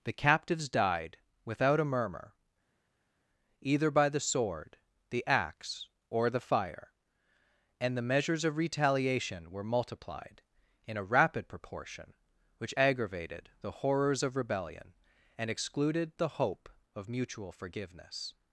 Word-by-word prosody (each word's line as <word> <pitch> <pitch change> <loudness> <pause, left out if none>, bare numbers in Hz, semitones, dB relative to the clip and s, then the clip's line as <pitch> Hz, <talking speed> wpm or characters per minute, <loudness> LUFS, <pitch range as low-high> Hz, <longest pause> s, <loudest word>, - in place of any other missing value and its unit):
The 115 - -4
captives 155 +2 +4
died, 85 - +1 0.3
without 130 +7 +3
a 160 - +3
murmur, 120 - -3 1.3
either 150 +3 +3
by 145 -1 +6
the 145 0 -1
sword, - - -1 0.3
the - - -3
axe, - - 0 0.2
or 115 +1 +2
the 125 - -1
fire; - - -2 0.9
and 125 0 0
the 120 - -2
measures 145 +5 +2
of 160 -2 +1
retaliation 130 - +1
were 100 +2 -8
multiplied 120 +1 -5 0.4
in 110 - -8
a 100 - -3
rapid 95 - +4
proportion, - - -13 0.5
which - - -7
aggravated 115 -11 +1
the - - -7
horrors 140 0 +3
of 135 -1 -1
rebellion, 130 -3 -4 0.4
and 115 0 -3
excluded 155 +7 -1
the 165 -6 -3
hope - - -2 0.3
of 105 +1 -10
mutual 120 -6 -5
forgiveness. 90 -2 -10
130 Hz, 125 wpm, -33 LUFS, 110-145 Hz, 1.3 s, by